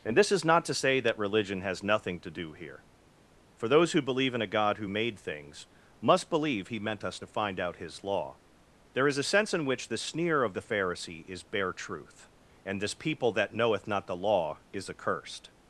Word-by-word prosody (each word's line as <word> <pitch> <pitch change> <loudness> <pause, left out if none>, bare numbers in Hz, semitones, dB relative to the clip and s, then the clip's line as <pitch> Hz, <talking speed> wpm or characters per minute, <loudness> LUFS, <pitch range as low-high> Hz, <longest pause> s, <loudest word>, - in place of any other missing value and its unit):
And - - -2
this 205 0 +8
is 190 -5 +3
not 165 +1 +6
to 150 - -2
say 135 0 +4
that 115 -3 +2
religion 100 -2 0
has 95 0 -4
nothing 100 -4 +1
to 90 - -12
do 80 -1 -9
here. - - -16 0.7
For 115 - -4
those 155 +4 +7
who - - +4
believe 130 -1 +1
in 120 - -1
a 105 - -1
God 105 0 +2
who 105 -2 -7
made 105 +1 -2
things 75 0 -10 0.3
must 185 - +5
believe 150 - 0
He 115 - -5
meant 105 -1 -5
us 90 0 -5
to - - -13
find 105 -3 -3
out 90 -3 -3
His - - -12
law. - - -4 0.5
There 135 +3 +4
is 140 -1 +1
a 140 - +1
sense 205 +4 +4
in 170 -5 +1
which 125 -2 -2
the 115 - -4
sneer 160 +4 +1
of 100 - -2
the - - -5
Pharisee 80 -2 -3
is 90 -2 -11
bare 80 - -2
truth, - - -12 0.4
and 100 +1 -4
"this 105 0 -1
people 155 -7 -1
that - - 0
knoweth 110 -3 +1
not 100 -2 -2
the - - -4
law 90 - +1 0.2
is - - -8
accursed." - - -6
110 Hz, 220 wpm, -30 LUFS, 95-140 Hz, 0.7 s, this